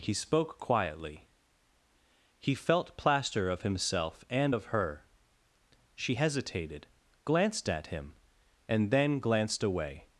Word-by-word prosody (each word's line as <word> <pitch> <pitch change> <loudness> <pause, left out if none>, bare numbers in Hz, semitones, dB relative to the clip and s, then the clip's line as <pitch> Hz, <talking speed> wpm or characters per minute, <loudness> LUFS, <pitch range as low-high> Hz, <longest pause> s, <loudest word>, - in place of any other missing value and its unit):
He 105 - -2
spoke 155 +10 0
quietly. 80 -10 -2 1.1
He 140 - 0
felt 170 +6 +1
plaster 135 - +2
of 90 -1 -3
himself 90 -4 -1
and 135 0 +3
of 115 -5 -1
her. 75 0 -2 0.9
She 130 - -1
hesitated, 105 - -2 0.4
glanced 205 +8 +2
at 80 -5 -3
him, 75 -4 -9 0.5
and 110 -2 +2
then 140 +1 +4
glanced 110 -2 +1
away. 95 -4 -3
110 Hz, 120 wpm, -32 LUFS, 90-140 Hz, 1.1 s, then